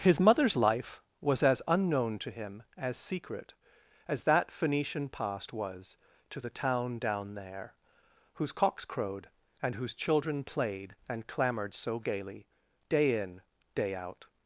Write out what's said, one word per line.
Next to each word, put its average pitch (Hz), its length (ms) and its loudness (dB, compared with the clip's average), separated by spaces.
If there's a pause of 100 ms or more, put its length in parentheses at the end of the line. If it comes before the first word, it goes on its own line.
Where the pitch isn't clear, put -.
His 180 180 6
mother's 220 380 6
life 113 420 2 (220)
was 139 220 2
as 135 240 6
unknown 151 520 2
to - 120 -8
him, 104 320 -10 (120)
as 131 220 -4
secret, - 560 -8 (540)
as 147 160 -2
that 156 260 6
Phoenician 143 600 -2
past 101 440 -6
was 95 420 -8 (360)
to - 80 -8
the 123 100 -8
town 123 480 -2
down 104 380 -4
there, 95 400 -10 (600)
whose 151 180 -4
cocks - 320 0
crowed 98 420 -6 (340)
and 123 140 -2
whose 120 180 -6
children 151 480 0
played 101 520 -4 (160)
and 113 160 -6
clamoured 113 480 -2
so 117 260 -4
gaily, 104 480 -4 (420)
day 135 320 2
in, 92 200 -8 (340)
day 101 200 0
out. 90 320 -10 (180)